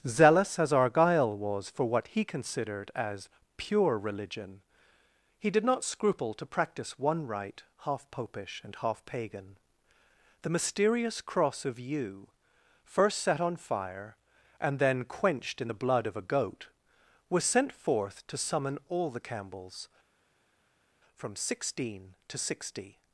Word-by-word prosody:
Zealous 160 - +8
as 155 -3 +3
Argyle 140 -3 +6
was 100 -2 -4
for - - -1
what 120 -1 +1
he 220 -1 0
considered 110 - -5
as 100 -3 -5 0.3
pure 205 - +2
religion, 100 -1 -8 0.8
he 210 - -1
did 215 +1 +4
not 255 +1 +3
scruple 195 - 0
to - - -10
practice - - -3
one 155 +3 0
rite 100 -2 -7 0.2
half - - -4
Popish - - -9
and - - -14
half 110 -1 -2
Pagan. 100 -6 -9 0.9
The - - -3
mysterious 220 +7 +2
cross 140 - 0
of 125 -3 -4
yew, 125 -8 -6 0.5
first 195 +1 +3
set 180 -4 +3
on 175 0 0
fire, 100 - -6 0.4
and 140 -1 0
then 130 -2 +3
quenched 160 - -1
in 125 -3 -5
the 115 - -4
blood 125 +2 +1
of 105 - -7
a - - -4
goat, - - -2 0.6
was 180 -3 +2
sent 255 +3 +5
forth 100 -2 -2
to 145 - -8
summon 140 -2 -1
all 175 -3 -1
the 120 -1 -8
Campbells, 95 -2 -10 1.3
from - - -9
sixteen 95 -5 -4 0.2
to - - -8
sixty. - - -5
130 Hz, 140 wpm, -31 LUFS, 105-175 Hz, 1.3 s, Zealous